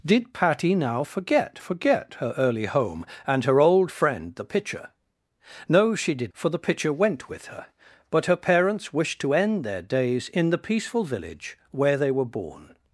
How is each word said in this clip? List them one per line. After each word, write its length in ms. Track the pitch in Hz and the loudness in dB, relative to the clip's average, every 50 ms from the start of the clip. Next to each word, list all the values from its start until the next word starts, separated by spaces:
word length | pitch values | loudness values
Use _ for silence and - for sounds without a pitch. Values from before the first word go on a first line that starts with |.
| - | 4
Did 280 | 151 208 247 240 - - | 4 2 2 2 -4 -2
Patty 400 | - 185 170 151 - - 170 196 | 0 2 2 2 2 0 0 2
now 300 | 185 147 120 117 123 147 | 2 0 0 -2 -4 -4
forget 560 | - - 202 180 - 294 294 - - _ | -4 -6 -10 -2 2 2 2 2 0 _
forget 600 | - - - 185 175 - 277 269 220 - _ - | -18 -10 -10 -10 -2 2 2 2 2 0 _ -10
her 200 | - 135 117 - - | -6 -6 -4 0 2
early 260 | 135 123 117 110 110 | 2 2 2 0 -4
home 400 | 98 - 139 120 95 82 82 82 - - - - | 0 0 0 0 0 -6 -10 -12 -14 -16 -10 -2
and 180 | - 135 135 120 | 0 0 2 2
her 160 | 135 131 139 | 4 6 6
old 320 | 147 165 185 190 185 165 | 6 6 6 4 2 0
friend, 420 | - - 160 151 123 85 80 85 85 | 0 0 0 0 0 -2 -10 -12 -12
the 80 | - 104 | -12 -12
pitcher? 460 | - - 202 - - - - - - _ _ _ _ _ _ _ _ _ _ _ - - - - - | -4 -4 -4 -4 -4 -10 -10 -12 -18 _ _ _ _ _ _ _ _ _ _ _ -20 -20 -18 -2 2
No, 260 | 160 185 214 226 220 | 4 4 4 4 0
she 200 | - - - 151 | -2 -2 -4 -4
did 180 | 123 120 104 _ | -4 -6 -10 _
for 160 | - - 165 | -4 -2 -2
the 100 | 160 165 | -2 -2
pitcher 320 | - - 165 - - 156 | -2 -4 -2 0 -2 -4
went 380 | 143 151 202 220 165 127 - - | 0 2 2 0 0 -4 -8 -14
with 160 | 90 - - | -14 -14 -14
her; 220 | - - - - _ _ _ _ - - _ _ _ | -16 -16 -16 -18 _ _ _ _ -20 -20 _ _ _
but 140 | - 160 151 | 0 0 2
her 100 | - 180 | 2 0
parents 580 | 175 - - 180 175 180 196 214 202 - - - | 0 4 4 4 4 4 2 0 -2 -8 -4 -2
wished 280 | 147 160 - - _ | -2 -2 -2 -4 _
to 120 | - 139 139 | -2 2 2
end 300 | 165 196 220 220 196 127 | 2 2 2 0 -2 -4
their 180 | 104 98 92 | -4 -6 -8
days 480 | 90 104 131 131 127 123 123 123 - - | -6 -2 -2 0 0 0 -2 -2 -4 -4
in 200 | - 180 165 165 | -2 0 2 2
the 80 | 170 | 0
peaceful 460 | 165 - - 220 220 - - - 233 214 | -2 -2 -2 -2 -2 -2 -2 -4 -4 -2
village 540 | 143 127 101 80 85 80 76 - - - _ _ _ | -2 -6 -6 -6 -12 -14 -14 -16 -18 -18 _ _ _
where 260 | - 135 139 143 143 | -2 0 2 2 2
they 140 | 135 143 135 | 2 2 0
were 140 | 131 135 131 | 2 0 -2
born. 500 | 117 - 113 90 76 - - 76 - - _ _ _ | -2 -4 -8 -8 -8 -12 -16 -20 -20 -20 _ _ _